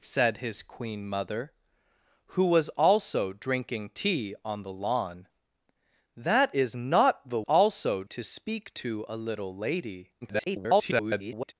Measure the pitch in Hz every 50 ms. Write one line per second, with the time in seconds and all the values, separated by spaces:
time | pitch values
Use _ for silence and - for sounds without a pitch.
0 | - - - 139 123 117 107 - 127 117 104 - - - - - 123 113 107 104
1 | 101 101 98 98 98 - 107 113 135 156 _ _ _ _ _ _ _ _ _ _
2 | _ _ _ _ _ _ - 180 190 175 170 165 147 151 - - 151 175 202 214
3 | - - - 123 101 95 95 104 - 131 131 127 120 - 120 110 104 104 _ -
4 | - 202 190 139 107 98 104 - _ 110 107 104 95 98 95 95 101 107 123 123
5 | 101 87 87 87 92 _ _ _ _ _ _ _ _ _ _ _ _ _ _ _
6 | _ _ _ 120 117 156 202 254 285 - - 139 131 117 - 123 120 131 156 190
7 | 254 269 - - _ 131 120 113 104 - 147 170 202 214 - - - 131 104 95
8 | 95 101 - - 117 - - - _ 214 220 220 _ - _ - - 123 110 107
9 | 110 - 113 113 113 113 107 101 101 95 92 95 107 123 165 185 - 110 95 92
10 | 92 _ _ _ 123 - 104 104 - 185 202 101 92 110 - - 311 - - 117
11 | 107 110 107 98 98 110 113 107 - - -